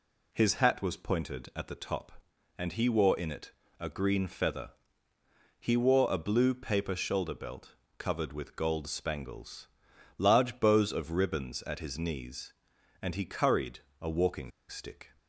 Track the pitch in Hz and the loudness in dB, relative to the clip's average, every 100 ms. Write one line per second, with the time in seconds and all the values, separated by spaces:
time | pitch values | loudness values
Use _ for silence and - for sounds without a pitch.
0 | _ _ _ - 107 - 127 - 95 - | _ _ _ 0 2 4 2 2 -4 -4
1 | - 87 78 67 - - - - - 80 | -2 -2 -2 -8 -8 -10 -8 -10 -6 -6
2 | - - _ _ _ - 87 92 123 110 | -8 -20 _ _ _ -8 -6 0 2 4
3 | 98 90 82 73 - _ _ _ 82 85 | 4 4 -2 -6 -12 _ _ _ -8 -2
4 | 98 98 92 - 85 71 57 _ _ _ | 0 2 -2 -2 -2 -2 -12 _ _ _
5 | _ _ _ _ _ _ - 120 123 135 | _ _ _ _ _ _ 0 4 6 4
6 | 131 90 80 110 127 127 - 104 98 90 | 4 0 0 2 2 0 0 0 0 -4
7 | - 101 82 69 62 65 - _ _ _ | -2 -2 -2 -6 -8 -10 -14 _ _ _
8 | - 82 78 73 71 - 80 80 73 - | -4 -2 -2 -4 -8 -2 0 0 -4 -6
9 | 82 73 64 57 57 - - _ _ - | -4 -4 -6 -10 -14 -16 -18 _ _ -20
10 | - - 98 117 127 107 107 107 101 76 | -20 2 6 6 4 4 6 6 4 -2
11 | 76 85 95 80 65 - - 76 76 69 | -2 0 0 0 -4 -8 -8 -6 -6 -4
12 | 85 71 62 64 - _ _ _ _ _ | -4 -4 -8 -12 -16 _ _ _ _ _
13 | 92 85 92 - 143 104 64 - _ _ | -6 -4 -6 0 2 2 -2 -12 _ _
14 | 82 80 90 - 64 _ _ - - - | -4 2 2 0 -12 _ _ -14 -14 -16
15 | - _ | -20 _